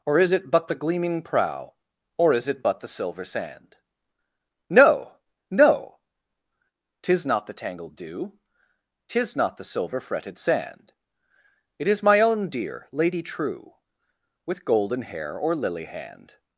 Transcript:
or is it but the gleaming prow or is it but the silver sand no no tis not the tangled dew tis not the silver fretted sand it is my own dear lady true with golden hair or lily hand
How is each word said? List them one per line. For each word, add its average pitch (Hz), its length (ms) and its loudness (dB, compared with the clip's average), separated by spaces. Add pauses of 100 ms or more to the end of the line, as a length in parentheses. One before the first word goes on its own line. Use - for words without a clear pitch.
or 147 140 4
is 180 120 4
it 170 200 0
but 165 160 2
the 156 80 -4
gleaming 170 460 -2
prow 80 520 -2 (440)
or 165 160 4
is 120 140 0
it 135 180 -6
but 101 180 0
the 113 60 -14
silver 90 380 -6
sand 80 520 -10 (920)
no 180 440 6 (380)
no 233 480 2 (1040)
tis 180 220 2
not 117 220 0
the - 60 -12
tangled 85 420 -10
dew 90 440 -10 (680)
tis - 300 -4
not 110 200 0
the 98 80 -12
silver 107 360 -4
fretted 92 360 -8
sand - 560 -4 (880)
it 147 80 -4
is 202 160 0
my 202 180 6
own 220 280 2
dear 87 420 -8
lady 170 320 -2
true - 520 -6 (720)
with 180 200 -6
golden 113 380 0
hair 85 340 -8
or 160 180 -2
lily 87 300 -4
hand 53 520 -16 (200)